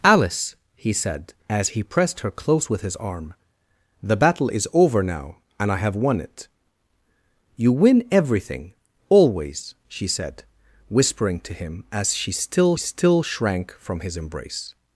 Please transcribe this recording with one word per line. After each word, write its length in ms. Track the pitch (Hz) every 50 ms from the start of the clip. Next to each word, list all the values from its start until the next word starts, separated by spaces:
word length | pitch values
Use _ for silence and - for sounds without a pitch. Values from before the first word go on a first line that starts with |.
| -
"Alice," 520 | 190 220 185 110 87 - - - - - _ _ _ _
he 180 | _ - 113 104
said, 400 | - - 101 78 73 82 - _ _ _ -
as 200 | 107 104 98 -
he 140 | - 110 101
pressed 380 | _ - 180 185 175 - -
her 100 | - 104
close 380 | - - - - 156 160 - -
with 120 | 113 -
his 140 | - 95 92
arm, 400 | - 117 101 90 85 80 78 87 _ _ _ _ _ _ _ _ _ _ _ _ _
"the 160 | - 98 110
battle 320 | 101 143 165 170 - 143 113
is 180 | - 107 - - -
over 300 | 165 180 160 117 104 95
now, 340 | 90 85 76 69 73 - _ _ _ _ _
and 120 | 104 104
I 60 | 98
have 180 | 90 92 107 95
won 240 | 104 117 139 123 90
it." 280 | 67 - _ - - _ _ _ _ _ _ _ _ _ _ _ _ _ _ _ _ _ _ _ _ _ _
"You 160 | - 117 123
win 360 | 123 139 190 247 269 240 233 -
everything, 640 | 208 196 160 135 117 95 - - 71 64 73 92 _ _ _ _ _ _ _ _
always," 680 | 196 208 180 131 98 85 76 71 71 - - - - _ _
she 200 | _ - - 101
said, 360 | 95 - - 90 73 - - - _ _ _ _ _ _ _ _ _
whispering 500 | 101 127 131 - - - 110 98 87 82
to 120 | - - 90
him, 320 | - 90 78 82 92 - _
as 240 | - 104 101 - -
she 160 | - - -
still 440 | - - - - - 185 180 175 170
still 460 | 156 - - - - - 175 175 170
shrank 520 | 156 - - - 117 104 95 90 90 - -
from 260 | _ - - 92 82
his 160 | 87 92 82
embrace. 580 | 85 80 78 76 71 60 - - - - - _ _ _ _ _